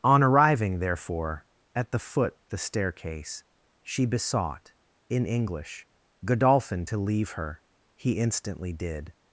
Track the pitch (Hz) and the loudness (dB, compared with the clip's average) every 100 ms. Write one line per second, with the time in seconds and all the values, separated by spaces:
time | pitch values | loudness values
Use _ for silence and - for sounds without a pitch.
0 | 123 139 135 139 151 143 104 90 90 85 | 6 6 8 6 6 4 0 0 0 -2
1 | - 85 80 78 _ _ _ 123 123 120 | -4 -4 -4 -6 _ _ _ -6 -2 -4
2 | - 147 113 _ _ 98 - 110 95 - | -2 -2 -2 _ _ -8 -4 -2 -2 -4
3 | 82 80 76 - _ _ _ _ - - | -10 -10 -10 -16 _ _ _ _ -8 -2
4 | 123 120 - 120 82 64 - _ _ _ | 0 0 0 0 0 -4 -16 _ _ _
5 | _ 123 95 - 107 80 - - - _ | _ -2 0 0 -2 -4 -8 -16 -20 _
6 | _ _ 92 120 131 135 - 92 85 107 | _ _ -2 2 6 4 2 -4 -2 -2
7 | 98 107 107 - 78 78 _ _ _ _ | 0 0 -2 -6 -8 -10 _ _ _ _
8 | 127 98 113 - 110 80 90 80 87 78 | -2 0 0 -2 -6 -8 -8 -6 -6 -6
9 | 73 _ _ | -10 _ _